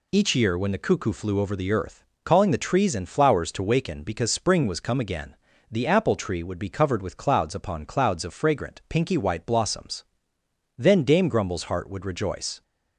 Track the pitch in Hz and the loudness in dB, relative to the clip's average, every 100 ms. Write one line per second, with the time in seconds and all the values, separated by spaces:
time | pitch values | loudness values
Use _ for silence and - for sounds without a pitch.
0 | _ 196 202 135 107 87 101 98 - 175 | _ 0 2 2 2 2 -2 -4 0 0
1 | 113 95 107 101 101 98 92 107 - - | 0 -2 -2 0 -2 -4 -2 -2 -2 -12
2 | _ _ - 175 208 123 - 185 202 113 | _ _ 2 4 4 2 2 2 2 -2
3 | 90 - 139 98 82 - 95 131 - 73 | -4 2 4 4 0 -4 0 0 0 -10
4 | 80 110 117 - - 185 120 85 - 127 | -8 -4 -2 0 2 2 2 -2 -2 -2
5 | 101 85 67 - _ _ _ 110 123 208 | -2 -6 -8 -18 _ _ _ -4 2 2
6 | 180 101 - 87 85 90 98 - 151 113 | 2 0 -2 -4 -4 -8 -8 0 0 0
7 | 90 - - 123 80 92 - 82 76 - | -4 -4 0 0 0 -6 -8 -8 -6 0
8 | 123 87 87 - 156 151 82 - _ 160 | 0 0 -8 -2 -2 -2 -6 -14 _ -2
9 | 165 170 98 85 - 117 107 - - - | 0 0 0 -2 -2 0 0 -6 -10 -14
10 | _ _ _ _ _ _ _ - 139 202 | _ _ _ _ _ _ _ 0 4 4
11 | 127 165 175 113 95 85 - 90 - 95 | 6 4 4 0 -2 -4 -4 -4 -4 -8
12 | 95 87 98 - - - _ _ _ | -8 -4 -4 -4 -8 -12 _ _ _